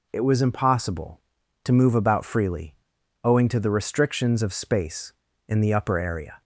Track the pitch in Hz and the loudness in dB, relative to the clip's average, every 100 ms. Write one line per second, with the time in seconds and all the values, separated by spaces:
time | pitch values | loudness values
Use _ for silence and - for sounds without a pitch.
0 | _ 101 131 131 131 - 131 127 - 82 | _ -2 0 2 0 2 0 2 -2 -6
1 | 78 - _ _ _ _ - 123 127 117 | -10 -16 _ _ _ _ 2 4 6 4
2 | 104 107 - 117 98 82 80 _ _ _ | 2 0 0 -2 -2 -4 -10 _ _ _
3 | _ _ 120 120 120 117 104 104 - - | _ _ 2 4 4 2 0 -2 -2 -2
4 | 143 - 123 117 107 - - 107 80 - | -2 0 -2 0 -2 -6 -2 -2 -2 -10
5 | - _ _ _ _ 107 107 104 104 87 | -16 _ _ _ _ 0 2 0 -2 -2
6 | 87 82 71 - | -2 -6 -10 -18